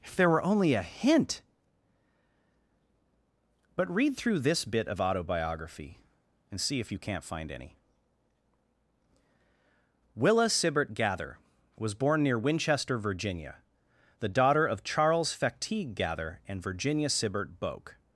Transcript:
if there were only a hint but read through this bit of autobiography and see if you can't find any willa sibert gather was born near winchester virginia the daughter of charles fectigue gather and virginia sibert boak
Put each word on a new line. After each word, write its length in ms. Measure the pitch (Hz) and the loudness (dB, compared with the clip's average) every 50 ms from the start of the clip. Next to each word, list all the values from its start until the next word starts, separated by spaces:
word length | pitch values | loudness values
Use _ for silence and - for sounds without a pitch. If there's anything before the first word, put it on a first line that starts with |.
| - | -16
if 120 | - - | -6 2
there 140 | - 185 170 | 4 6 6
were 120 | 160 156 | 6 4
only 320 | - 180 214 208 190 160 127 | 4 2 2 4 4 4 4
a 80 | 101 | 2
hint 600 | 87 - - - - 262 330 294 - - - - _ _ _ _ _ _ _ _ _ _ _ _ _ _ _ _ _ _ _ _ _ _ _ _ _ _ _ _ _ _ _ _ _ _ _ _ _ _ _ _ _ _ _ _ _ _ _ | 0 -4 -8 0 4 6 6 6 4 2 -4 -10 _ _ _ _ _ _ _ _ _ _ _ _ _ _ _ _ _ _ _ _ _ _ _ _ _ _ _ _ _ _ _ _ _ _ _ _ _ _ _ _ _ _ _ _ _ _ _
but 180 | - 185 180 170 | -4 -4 -2 0
read 240 | 202 269 302 262 | 0 0 0 0
through 220 | - - 240 214 160 | -2 0 0 0 2
this 260 | 120 143 170 - - | 2 2 2 2 -2
bit 220 | 110 117 113 107 | -2 -2 -2 -2
of 120 | - 101 87 | -2 -2 0
autobiography 1000 | 95 92 95 92 85 87 90 85 80 80 82 78 80 82 - - 76 67 - - _ _ _ _ _ _ _ _ _ _ | 0 0 0 0 -2 -2 -2 -2 -2 -4 -4 -6 -10 -14 -14 -16 -16 -16 -18 -20 _ _ _ _ _ _ _ _ _ _
and 100 | 104 95 | -8 -6
see 200 | - - 147 127 | -4 -2 -2 -4
if 120 | 107 - | -4 -4
you 80 | 104 90 | -6 -6
can't 240 | - 107 98 82 - | -6 -6 -6 -6 -6
find 280 | - 90 80 80 76 | -8 -8 -8 -8 -8
any 260 | 69 62 64 69 - _ _ _ _ _ _ _ _ _ _ _ _ _ _ _ _ _ _ _ _ _ _ _ _ _ _ _ _ _ _ _ _ _ _ _ _ _ _ _ _ _ _ _ _ _ _ _ _ | -10 -12 -14 -16 -20 _ _ _ _ _ _ _ _ _ _ _ _ _ _ _ _ _ _ _ _ _ _ _ _ _ _ _ _ _ _ _ _ _ _ _ _ _ _ _ _ _ _ _ _ _ _ _ _
willa 340 | 110 117 185 220 226 233 220 | 2 4 4 6 6 4 4
sibert 440 | - - - 165 143 147 139 - 107 | 2 2 2 2 2 2 0 0 -2
gather 460 | - 113 104 95 90 82 - - - _ _ _ _ _ _ _ | 0 0 0 0 -2 -6 -10 -10 -18 _ _ _ _ _ _ _
was 180 | - 110 107 101 | -4 -4 -4 -2
born 260 | - 135 143 156 156 | 0 2 2 4 4
near 160 | 147 139 123 | 4 4 2
winchester 600 | 113 107 139 160 160 - 165 147 131 - - 131 | 2 2 0 0 0 2 0 0 0 0 -4 -4
virginia 600 | 113 101 104 95 85 107 104 90 85 76 65 - - _ _ _ _ _ _ _ _ _ _ _ _ | -2 -2 -4 -4 -2 -4 -6 -6 -6 -10 -12 -16 -18 _ _ _ _ _ _ _ _ _ _ _ _
the 100 | - 104 | -6 0
daughter 380 | 95 131 127 135 147 151 156 | 2 4 4 6 6 4 2
of 160 | 104 107 98 - | 2 0 -4 -4
charles 500 | - - 160 156 156 165 170 160 - - | -4 0 2 2 4 2 2 0 -2 -2
fectigue 600 | - 147 120 - - - - 220 220 180 127 101 | -2 -2 -4 -2 -4 -6 -4 -4 -4 -4 -6 -4
gather 460 | - 95 82 82 76 82 80 - - _ | -2 -2 -2 -2 -4 -6 -8 -8 -12 _
and 140 | - 98 95 | -10 -10 -6
virginia 460 | 87 98 95 92 - 139 151 151 151 | -6 -6 -6 -2 -2 -2 0 0 0
sibert 500 | 139 - - - 104 95 101 98 - 87 - | 0 0 0 -2 -2 -2 -4 -6 -6 -8 -6
boak 360 | 104 85 - - _ - - _ _ _ _ | -6 -6 -6 -8 _ -20 -20 _ _ _ _